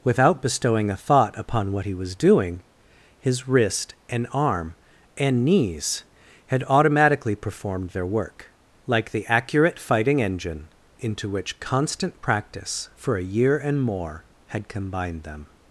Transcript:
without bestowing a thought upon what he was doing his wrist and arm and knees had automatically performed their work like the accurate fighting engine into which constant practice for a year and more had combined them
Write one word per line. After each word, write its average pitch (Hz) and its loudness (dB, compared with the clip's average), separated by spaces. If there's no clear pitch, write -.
without 131 4
bestowing 113 0
a 98 -4
thought 131 4
upon 104 -2
what 98 -2
he 101 -4
was 92 -6
doing 95 2
his 127 -4
wrist 117 2
and 120 -4
arm 95 0
and 131 2
knees 117 0
had 131 0
automatically 147 4
performed 95 -8
their 90 -4
work - -4
like 113 0
the 107 -4
accurate 147 2
fighting 131 2
engine 87 -4
into 107 -6
which 98 -6
constant - -4
practice - -4
for 120 -2
a 90 -4
year 120 2
and 143 -2
more 87 -4
had 107 -8
combined 92 -6
them 76 -14